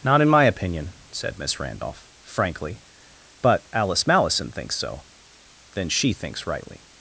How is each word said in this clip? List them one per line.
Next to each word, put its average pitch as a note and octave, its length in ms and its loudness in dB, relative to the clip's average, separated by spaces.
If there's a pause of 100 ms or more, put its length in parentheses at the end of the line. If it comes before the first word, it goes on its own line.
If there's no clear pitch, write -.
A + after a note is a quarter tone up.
"Not C#3 180 4
in D3+ 80 6
my D3 160 8
opinion," F2 480 0 (180)
said - 260 -8
Miss D2+ 220 -6
Randolph, A1 500 -10 (140)
frankly, F2+ 580 -4 (600)
"but A#2 320 4
Alice G2 320 0
Malleson G2 460 2
thinks - 240 -8
so." - 260 -10 (720)
"Then F2+ 160 -4
she A#2 240 0
thinks - 340 -8
rightly." - 360 -8 (180)